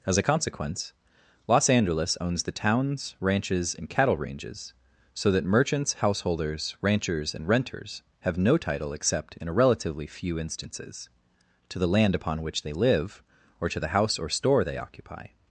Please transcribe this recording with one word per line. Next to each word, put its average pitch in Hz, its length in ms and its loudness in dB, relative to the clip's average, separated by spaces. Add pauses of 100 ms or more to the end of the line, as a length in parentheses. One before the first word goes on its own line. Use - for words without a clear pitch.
As 95 140 2
a 98 60 4
consequence, - 680 -2 (540)
Los 127 220 6
Angeles 87 500 4
owns 87 240 -2
the - 80 -4
towns, 131 680 0
ranches, 95 560 0
and 80 120 -8
cattle 127 300 2
ranges 69 560 -10 (400)
so - 160 2
that 92 160 4
merchants, 139 480 2
householders, 82 880 -2
ranchers, 95 540 0
and 78 120 -8
renters - 540 -2 (200)
have 87 160 0
no 107 200 4
title 73 360 -4
except - 440 -4
in 82 100 -8
a 82 60 -6
relatively 87 540 2
few 85 320 -4
instances, - 680 -10 (600)
to - 80 -8
the 87 120 2
land 101 260 4
upon 80 260 -2
which 80 220 -6
they 76 100 -6
live 95 480 2 (380)
or 87 100 -2
to - 100 -4
the 78 100 -4
house 101 280 2
or 80 120 -6
store 127 340 2
they 69 140 -4
occupy. - 500 -14 (240)